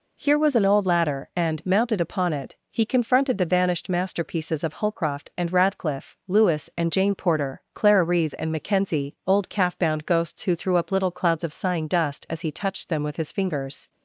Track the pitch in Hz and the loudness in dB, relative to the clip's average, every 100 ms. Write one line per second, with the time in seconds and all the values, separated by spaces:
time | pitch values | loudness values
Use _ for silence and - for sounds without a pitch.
0 | _ _ - 294 302 254 196 208 185 175 | _ _ 0 2 2 2 2 2 2 2
1 | 160 139 - - 165 156 180 190 233 185 | 0 -2 -6 -2 -2 -2 0 0 2 -2
2 | 170 - 180 147 131 - _ - 220 254 | -2 -2 -2 -2 -6 -14 _ -2 0 0
3 | 233 254 269 196 170 180 180 175 - 175 | 2 0 2 -2 0 2 2 -2 -2 -2
4 | 185 - 165 165 - 151 160 - 214 - | -2 -4 -4 -4 -4 -4 -4 -2 -4 -2
5 | 156 143 - - 170 180 190 - 165 139 | -4 -4 -10 -6 0 2 2 0 -4 -4
6 | - _ - 196 208 156 - - 170 185 | -10 _ 0 4 4 2 -4 -2 0 2
7 | 196 196 180 156 139 - _ - 208 208 | 0 0 0 0 -2 -6 _ 0 4 4
8 | 165 175 160 - 160 156 - 196 196 151 | 4 2 0 -2 -4 -4 0 0 2 -2
9 | 143 _ - 196 190 - 180 - 160 156 | -2 _ 0 0 0 -2 -2 0 0 0
10 | - 170 170 - - 170 190 180 170 190 | 0 0 0 -4 -2 -2 2 0 0 0
11 | 185 - 175 165 160 - 185 175 156 175 | 0 0 0 0 -4 -4 -2 -2 0 0
12 | 151 - - 165 160 - 196 - - 156 | 0 -4 -8 -6 -4 -4 -4 -6 -4 -2
13 | 147 147 156 - 190 151 135 - - _ | -2 -4 -4 -2 -2 -2 -4 -8 -12 _